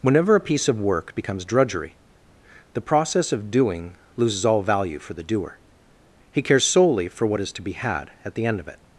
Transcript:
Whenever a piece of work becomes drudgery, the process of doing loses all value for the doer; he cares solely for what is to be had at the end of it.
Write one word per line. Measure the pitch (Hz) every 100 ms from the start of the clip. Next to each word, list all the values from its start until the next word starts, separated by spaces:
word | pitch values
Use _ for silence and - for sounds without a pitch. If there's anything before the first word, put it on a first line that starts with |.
Whenever | 131 147 185
a | 208
piece | - 147 -
of | 110
work | 101 85 -
becomes | - - 98
drudgery, | 90 117 135 95 71 _ _ _ _ _ - - _
the | -
process | - 151 156 185 165
of | 120 104
doing | 120 120 85 85 - _ -
loses | 117 101
all | 113 110
value | 95 101 95 73
for | -
the | 82
doer; | 85 110 85 - _ _ _ _ _ _ _
he | 147
cares | - 135
solely | - 185 180 113 87
for | - 113
what | 104
is | 95
to | -
be | 98
had | 90 123 80 71 -
at | 104
the | 113 113
end | 104
of | 73
it. | - _